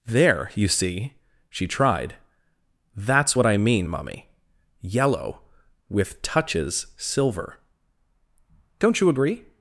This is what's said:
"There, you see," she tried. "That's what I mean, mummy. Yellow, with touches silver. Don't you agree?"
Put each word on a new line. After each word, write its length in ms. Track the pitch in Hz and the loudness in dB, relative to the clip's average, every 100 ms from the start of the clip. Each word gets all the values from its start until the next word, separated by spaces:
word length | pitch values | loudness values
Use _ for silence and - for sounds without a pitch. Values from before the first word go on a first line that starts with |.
"There, 460 | 117 113 170 85 64 | 0 4 4 4 -4
you 120 | - 98 | 0 0
see," 460 | - 92 90 127 _ _ _ _ | 2 -2 -4 -8 _ _ _ _
she 180 | - 92 | -8 -6
tried. 480 | - 135 85 62 - _ _ _ _ _ _ _ | 2 2 2 -4 -12 _ _ _ _ _ _ _
"That's 420 | 101 101 139 143 | -10 2 2 4
what 100 | 127 | 2
I 120 | 113 104 | 4 4
mean, 320 | 110 113 85 | 2 2 -2
mummy. 420 | 85 - - _ _ _ _ _ _ | -6 -10 -14 _ _ _ _ _ _
Yellow, 640 | 92 113 139 95 57 - _ _ _ _ _ | -4 0 0 0 -6 -12 _ _ _ _ _
with 320 | 101 95 - | -2 -2 -6
touches 640 | - 165 156 85 73 - - - | -2 -2 0 -4 -2 -6 -10 -12
silver. 600 | - - 135 92 - - _ _ _ _ _ _ _ _ _ _ _ _ | -6 -2 -2 -2 -10 -16 _ _ _ _ _ _ _ _ _ _ _ _
Don't 220 | 214 226 | 0 4
you 80 | 185 | 2
agree?" 380 | 135 143 233 - _ | 2 -2 -2 -12 _